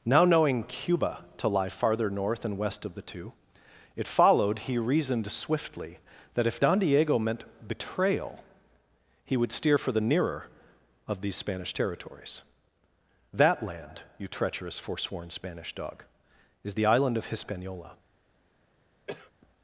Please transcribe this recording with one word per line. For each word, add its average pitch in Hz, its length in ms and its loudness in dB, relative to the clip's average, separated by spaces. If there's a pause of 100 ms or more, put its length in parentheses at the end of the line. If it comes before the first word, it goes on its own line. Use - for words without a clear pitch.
Now 147 200 6
knowing 156 380 4
Cuba 117 600 -2 (120)
to - 100 0
lie 98 220 2
farther 110 400 0
north 101 340 -2
and 104 140 -4
west 101 280 -4
of 90 100 -8
the 98 80 -10
two, 95 300 -12 (640)
it 110 120 -4
followed, 120 520 4
he 127 180 -2
reasoned 120 520 0
swiftly, 85 720 -6 (340)
that 117 140 2
if - 140 0
Don 165 200 4
Diego 147 400 4
meant 110 260 -2 (220)
betrayal 113 760 -2 (840)
he 131 120 0
would 117 140 2
steer - 260 2
for 131 140 0
the 110 100 2
nearer 110 460 0 (600)
of 95 140 -4
these 101 140 -2
Spanish 92 360 -4
territories. - 720 -6 (880)
"That 147 300 4
land, 85 400 -10 (160)
you 95 100 -8
treacherous, 90 520 -4
forsworn 87 500 -6
Spanish 85 420 -10
dog, - 320 -8 (600)
is 101 100 -4
the 104 140 2
island 123 280 4
of 110 120 -2
Hispaniola." 92 680 -6 (1700)